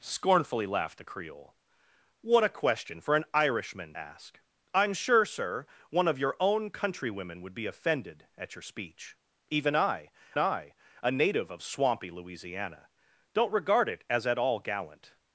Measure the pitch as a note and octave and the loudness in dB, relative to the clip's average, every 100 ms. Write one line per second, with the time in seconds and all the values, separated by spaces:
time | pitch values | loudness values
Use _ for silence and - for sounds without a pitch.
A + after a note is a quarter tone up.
0 | - - F#3 F3+ D3 A#2+ G2+ G2 D#2+ - | -8 -2 6 6 6 -2 0 0 -2 -8
1 | - G2+ E2 C#2+ C#2 _ _ _ _ _ | -12 -10 -10 -12 -18 _ _ _ _ _
2 | _ _ A3 A#3 G#3+ - C#3 - - E2 | _ _ 4 4 4 2 0 0 -4 -8
3 | - D3+ D#3 D3+ D3+ A#2 - F#2+ D#2+ D#2 | 0 0 2 2 2 0 -4 -12 -12 -12
4 | D2 - - - _ _ _ F#3+ G3+ F#3+ | -14 -16 -20 -20 _ _ _ 0 2 0
5 | - A#3 G#3+ - F#2+ A2 C#3+ - - E3+ | 4 4 4 -2 -4 -6 -10 -20 -2 2
6 | F3+ C3+ C3+ - F#3+ G#3+ G#3+ - G3+ - | 2 2 -2 2 2 2 -2 -4 -4 -2
7 | B2+ G2 F2+ F2 F#2+ F#2 G#2 - E3 D3+ | -6 -4 -8 -10 -10 -6 -8 -4 -2 -2
8 | F2+ D#2 - - F#2 F2+ - - F2+ - | -4 -16 -20 -14 -12 -12 -14 -12 -14 -14
9 | - - _ _ _ D3+ C#3+ D3+ F#3 F#2 | -20 -20 _ _ _ 0 2 2 2 -2
10 | D2+ _ - D3 F3+ A2+ D2 _ _ - | -10 _ -6 0 0 0 -6 _ _ -2
11 | B2 C3 E3+ D3+ F2 F2 - - C3+ A2+ | -2 2 2 2 -4 -10 -10 0 2 2
12 | F2+ F2 F2+ F2+ F2+ F#2 G2 D#2+ - _ | -4 -10 -12 -12 -10 -8 -8 -10 -20 _
13 | _ _ _ G#3 A3+ G3+ E3 A3 G3 - | _ _ _ 0 2 0 2 2 2 -4
14 | - A#2+ A#2+ A#2+ B2+ A2 G#2+ G2+ D#2+ D2+ | -2 0 2 2 2 0 -2 -6 -6 -14
15 | - _ _ | -20 _ _